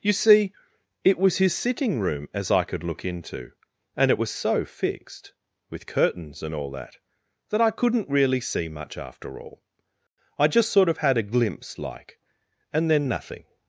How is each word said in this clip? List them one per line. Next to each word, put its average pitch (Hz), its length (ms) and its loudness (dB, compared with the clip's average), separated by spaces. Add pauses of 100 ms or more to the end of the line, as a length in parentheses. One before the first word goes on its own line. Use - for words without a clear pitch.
You 202 120 2
see, 214 400 6 (500)
it 190 140 6
was 190 200 4
his 190 180 4
sitting 240 440 -2
room 76 340 0
as 101 180 -2
I 92 120 4
could 85 200 -6
look 85 220 -6
into, 85 460 -8 (440)
and 135 140 2
it 120 80 4
was 110 140 -2
so 214 340 -2
fixed, - 680 -8 (360)
with 80 160 -10
curtains 90 580 -2
and 80 100 -6
all 73 180 -6
that, 65 260 -12 (520)
that 214 120 0
I 226 100 2
couldn't 233 380 0
really 135 300 2
see 85 300 -4
much 76 280 -10
after 67 420 -10
all. - 220 -14 (800)
I 147 80 4
just 220 240 2
sort 190 180 4
of 196 100 -2
had 135 180 2
a 113 60 0
glimpse 107 540 -2
like, 67 420 -10 (540)
and 160 160 0
then 147 200 2
nothing." - 360 -4 (240)